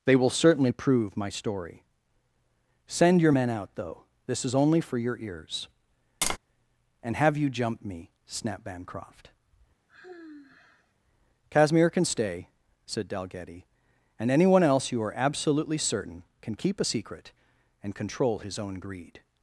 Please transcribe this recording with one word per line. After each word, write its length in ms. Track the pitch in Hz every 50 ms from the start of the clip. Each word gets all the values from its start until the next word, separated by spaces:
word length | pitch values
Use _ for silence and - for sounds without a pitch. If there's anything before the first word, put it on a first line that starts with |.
| _
"They 100 | 135 131
will 140 | 131 127 123
certainly 420 | - - - 165 165 135 135 123
prove 460 | 113 - - 143 131 120 110 98 -
my 120 | 107 101 101
story. 540 | - - - 123 101 95 87 82 - - _ _ _ _ _ _ _ _ _ _ _ _ _ _ _ _ _ _ _ _ _
Send 340 | _ - - 170 175 180 180
your 100 | 160 156
men 220 | 143 131 127 120
out 200 | 117 107 95 - _
though. 300 | - 98 82 - - _ _ _ _ _
This 180 | - 127 - -
is 100 | 131 117
only 260 | 135 143 151 160 165
for 160 | 151 - -
your 220 | 120 117 123 120 110
ears." 500 | 110 104 87 80 78 _ - - - - _ _ _ _ _ _ _ _ _ _ - - - - _ _ _ _ _ _ _ _ _ _ _ _
"And 140 | - 120 107
have 220 | 107 147 156 151
you 100 | 147 147
jump 360 | 139 123 120 123 117 113 - -
me!" 280 | 104 92 85 85 _ _ _ _
snapped 380 | - - - - 113 101 - -
Bancroft. 680 | 104 92 87 90 - - 98 - - _ - _ - _ _ _ _ _ _ _ _ _ _ _ _ _ - - 370 359 339 330 311 302 294 277 269 262 - _ _ _ _ _ _ _ _ _ _ _ _ _ _ _ _ _ _
"Casimir 400 | - 147 151 147 160 165 165 170
can 160 | - 185 170
stay," 440 | - - - 110 98 87 90 92 _ _ _ _ _ _ _ _
said 240 | - - 113 101 92
Dalgetty, 560 | 101 95 92 92 - 90 85 85 85 90 _ _ _ _ _ _ _ _ _ _ _ _
"and 120 | 110 123
anyone 340 | 135 151 180 190 185 185 175
else 280 | 147 135 131 - -
you 100 | 131 117
are 120 | 110 101 -
absolutely 640 | 117 127 143 147 - - 156 143 147 156 143 156 151
certain 460 | - - 120 101 87 85 85 85 - _ _ _
can 120 | - 117 107
keep 260 | - - 180 196 -
a 40 |
secret 500 | 165 - - 117 101 - 87 80 _ - _ _ _ _ _ _ _ _ _ _ -
and 100 | 101 98
control 460 | - 107 98 - - 143 123 107 90
his 180 | - 101 87
own 220 | - 104 98 95 92
greed." 400 | 92 98 98 90 82 - _ - _ _ _ _